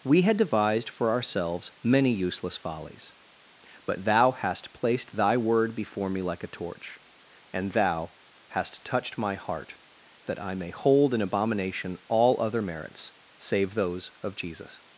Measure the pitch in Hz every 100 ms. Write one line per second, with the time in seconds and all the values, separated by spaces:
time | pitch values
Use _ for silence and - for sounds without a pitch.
0 | 131 165 185 214 190 110 107 110 - -
1 | 117 120 117 98 85 87 - - 117 135
2 | 131 107 90 - 90 - 85 78 78 -
3 | - - - - - - - - - 95
4 | 98 107 127 127 98 - - - 120 123
5 | - 107 101 123 113 113 113 113 104 -
6 | 98 95 90 87 - - 85 - - -
7 | - - - - - 92 98 110 95 82
8 | 82 - - - - 95 87 - - 131
9 | - - 107 95 - 80 - - - -
10 | - - - - 98 95 87 - 143 139
11 | 143 120 98 101 110 104 95 - 92 90
12 | - 110 120 127 113 117 98 80 - -
13 | - - - - - 101 98 107 92 90
14 | - - 101 92 90 80 90 - -